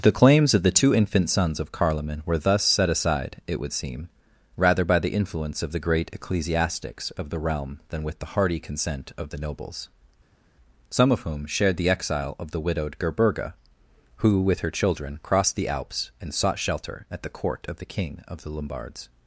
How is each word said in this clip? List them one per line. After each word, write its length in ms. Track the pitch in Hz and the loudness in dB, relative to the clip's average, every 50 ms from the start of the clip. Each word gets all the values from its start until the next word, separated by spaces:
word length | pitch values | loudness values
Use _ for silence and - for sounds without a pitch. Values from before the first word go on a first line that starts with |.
| - | 6
The 80 | 107 | 4
claims 440 | 98 - 127 131 147 156 151 143 - | 6 8 8 8 8 8 6 6 4
of 80 | 95 85 | 4 4
the 80 | 95 | 4
two 240 | - - - 139 113 | 4 6 4 6 6
infant 340 | 113 104 - - 98 87 78 | 4 2 4 2 0 2 2
sons 300 | - - 92 82 76 - | 2 0 0 0 0 -4
of 120 | 80 - | -6 -8
Carloman 520 | - - 92 80 78 76 73 76 76 76 78 | -2 0 2 2 2 0 -2 -4 -6 -6 -2
were 140 | 85 85 80 | -2 -2 0
thus 240 | - 98 98 104 - | 2 2 2 2 2
set 260 | - - - 95 85 | 0 2 2 2 2
aside, 500 | 82 - - 85 76 69 65 - - - _ | 0 0 0 0 0 0 -4 -6 -10 -12 _
it 140 | - 85 58 | -6 -6 -4
would 120 | 62 73 | -4 -6
seem, 380 | - - - 67 64 - 82 - _ _ _ _ _ _ _ _ _ | -6 -6 -6 -6 -8 -10 -10 -12 _ _ _ _ _ _ _ _ _
rather 260 | - 92 90 90 87 90 | 4 4 6 6 6 4
by 140 | 85 107 | 4 4
the 160 | - - 90 - | 4 4 0 0
influence 480 | 104 101 - - 80 78 76 76 - | 0 -2 -2 -2 -6 -6 -4 -4 -6
of 120 | - 76 80 | -6 -4 -4
the 60 | 82 | -4
great 300 | 78 82 82 82 80 - | 0 2 2 2 2 -2
ecclesiastics 1000 | - - - - 95 87 76 78 80 82 82 82 - - - 57 - - - - | -8 -16 -6 -4 -2 -2 0 0 0 0 0 0 -2 -8 -10 -12 -12 -10 -12 -10
of 180 | - - 82 71 | -8 -8 -8 -6
the 80 | - | -6
realm 440 | 80 78 80 78 73 69 67 69 - _ _ | -4 -2 -2 -2 -2 -4 -8 -10 -14 _ _
than 120 | - 78 | -8 -6
with 160 | 76 76 76 | -6 -6 -6
the 160 | _ 82 - - | _ -12 -4 0
hearty 260 | 104 98 90 85 78 | 0 2 2 0 -2
consent 520 | - - 76 73 - 85 78 69 65 - - | -4 -8 -6 -4 -4 -4 -4 -6 -8 -14 -10
of 140 | - - 73 | -10 -10 -10
the 80 | - | -8
nobles, 520 | 73 76 76 76 - - - - - - _ _ _ _ _ _ _ _ _ _ _ _ _ _ _ _ _ _ _ _ _ | -8 -8 -8 -8 -8 -12 -12 -12 -14 -14 _ _ _ _ _ _ _ _ _ _ _ _ _ _ _ _ _ _ _ _ _
some 200 | - - 127 139 | 2 2 4 4
of 100 | 123 - | 4 0
whom 260 | - 85 78 73 73 | -2 -6 -6 -6 -6
shared 300 | 71 - - 104 98 92 | -6 -2 2 2 2 2
the 120 | 82 87 90 | 2 2 2
exile 460 | 92 - - - 80 73 69 69 - | 2 2 0 -4 -4 -4 -4 -6 -8
of 140 | - 85 78 | -10 -10 -6
the 80 | - 82 | -6 -4
widowed 400 | 78 85 82 80 76 76 - _ | -2 -2 -2 -2 -2 -4 -4 _
Gerberga, 540 | 90 82 80 - 113 107 - - - 87 - _ _ _ _ _ _ _ _ _ _ _ _ | -4 -2 2 2 2 2 2 0 -6 -8 -10 _ _ _ _ _ _ _ _ _ _ _ _
who 220 | - - 110 101 95 95 | 2 4 4 4 6 4
with 160 | 95 90 - | 2 2 2
her 100 | - 82 | 0 -4
children 480 | - - - 98 82 - 73 69 71 73 - | -2 0 0 0 0 0 -6 -10 -10 -12 -2
crossed 320 | - 98 95 98 - - | 2 2 2 2 2 -2
the 120 | - 92 | -2 -4
Alps 440 | 62 71 67 - - - - - - _ _ | -2 -4 -6 -6 -8 -8 -10 -10 -10 _ _
and 100 | - 80 | -12 -8
sought 280 | - - - 98 - - | -4 -2 0 0 0 -2
shelter 480 | - - 82 78 - - - - - _ | -4 -4 -4 -4 -6 -10 -12 -14 -12 _
at 140 | 90 - - | -12 -10 -10
the 100 | 73 - | -10 -8
Court 320 | - - 90 64 - - | -4 -4 -4 -4 -4 -8
of 100 | - 85 | -10 -10
the 80 | - - | -10 -12
King 360 | - - - 90 76 - 90 - | -8 -4 -4 -4 -4 -6 -12 -12
of 160 | - 82 78 - | -12 -14 -10 -8
the 80 | 78 | -8
Lombards. 580 | 76 78 76 71 67 64 57 65 - - - _ _ _ _ | -6 -6 -6 -6 -6 -8 -8 -10 -12 -16 -18 _ _ _ _